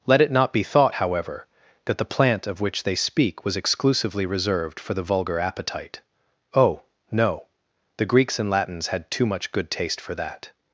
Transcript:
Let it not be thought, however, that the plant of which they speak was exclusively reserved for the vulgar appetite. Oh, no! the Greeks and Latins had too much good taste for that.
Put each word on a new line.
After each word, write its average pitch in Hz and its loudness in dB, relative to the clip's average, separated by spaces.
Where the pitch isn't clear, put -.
Let 135 6
it 147 4
not 127 2
be 107 2
thought, 143 4
however, 85 -2
that 117 -2
the 107 -2
plant 120 2
of 95 -6
which 101 -2
they 95 0
speak - -2
was 95 -2
exclusively 101 0
reserved 90 -2
for - -8
the 95 -2
vulgar 90 0
appetite. - -6
Oh, 117 4
no! 107 0
the 110 0
Greeks 127 2
and 104 -2
Latins 90 -2
had 90 -6
too 123 0
much 98 -4
good 90 -4
taste - -4
for 90 -10
that. 80 -10